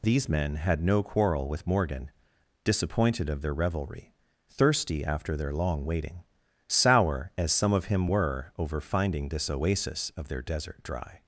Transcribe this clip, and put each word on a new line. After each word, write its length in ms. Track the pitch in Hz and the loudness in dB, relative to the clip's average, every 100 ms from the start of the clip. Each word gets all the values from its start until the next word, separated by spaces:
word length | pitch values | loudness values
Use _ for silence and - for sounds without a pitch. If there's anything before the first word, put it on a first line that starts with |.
These 240 | 110 131 - | 4 2 2
men 280 | 78 73 | 0 0
had 260 | 73 87 82 | -2 0 2
no 220 | 85 104 | 4 4
quarrel 440 | 101 107 101 76 67 | 2 2 2 2 -2
with 200 | 76 - | -4 0
Morgan, 420 | 95 82 65 64 _ _ _ _ _ | 0 0 -4 -10 _ _ _ _ _
disappointed 680 | - 104 101 - 117 110 76 | 0 0 0 2 2 2 -4
of 120 | 73 | -2
their 120 | 73 | -4
revelry, 600 | 71 87 80 69 - - _ _ _ _ | 0 -2 -2 -8 -12 -16 _ _ _ _
thirsty 560 | - 139 151 - 78 | 2 4 4 -2 -2
after 320 | 67 76 - 76 | -2 -2 -2 -4
their 160 | 71 | -2
long 320 | 73 90 78 | -2 0 -2
waiting, 380 | 71 82 73 87 - _ _ _ _ | -2 -4 -4 -12 -18 _ _ _ _
sour 640 | - 127 127 85 67 78 - | 2 6 6 4 0 -6 -4
as 140 | 82 | 0
some 220 | - 104 | 2 2
of 120 | 101 | 2
him 220 | - 98 | 2 0
were 480 | 90 101 78 65 67 - | 2 2 0 -2 -8 -6
over 220 | 78 76 | -4 -4
finding 480 | - 95 98 76 71 | -2 0 0 -2 -4
this 200 | 76 - | -4 -4
oasis 600 | 69 82 101 - 73 - | 0 0 0 -2 -8 -8
of 140 | - 71 | -8 -8
their 120 | 67 | -6
desert 400 | 62 78 - - | -4 -6 -6 -12
dry. 340 | - 64 - 90 | -8 -8 -8 -16